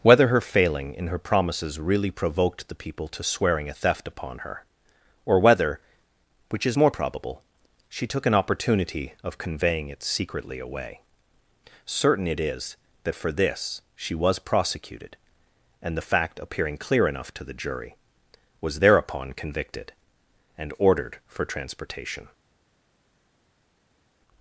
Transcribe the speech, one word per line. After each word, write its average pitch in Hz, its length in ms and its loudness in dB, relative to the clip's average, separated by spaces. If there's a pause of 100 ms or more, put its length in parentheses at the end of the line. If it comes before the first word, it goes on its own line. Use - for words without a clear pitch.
Whether 123 260 10
her 120 120 4
failing 76 540 0
in 90 120 -6
her 80 120 -4
promises 82 600 -2
really 98 300 0
provoked 90 600 -2
the - 60 -8
people - 340 -10
to - 120 -12
swearing 82 480 -2
a 71 40 -10
theft - 340 -2
upon 64 320 -10
her, - 260 -12 (600)
or 95 140 4
whether 90 400 6 (720)
(which - 160 -4
is 127 140 0
more 147 140 6
probable) 67 520 -4 (480)
she - 160 -6
took 135 220 -2
an 113 80 4
opportunity 95 880 0
of - 160 -6
conveying 80 500 -2
it 69 140 -14
secretly 64 560 -6
away, 64 420 -10 (880)
certain 101 400 0
it 78 120 -2
is 71 380 -6 (280)
that 82 100 -2
for 82 160 -4
this 78 500 -2 (140)
she - 180 -8
was 87 240 2
prosecuted, - 800 -4 (640)
and 82 160 -4
the 78 100 -6
fact 85 320 -2
appearing 76 380 -6
clear 117 300 2
enough 69 260 -6
to - 100 -14
the 64 120 -12
jury, 64 420 -8 (640)
was 76 200 -4
thereupon 82 520 6
convicted 73 600 -8 (640)
and 76 200 -10
ordered 85 420 2 (100)
for - 160 -6
transportation. - 800 -10 (2250)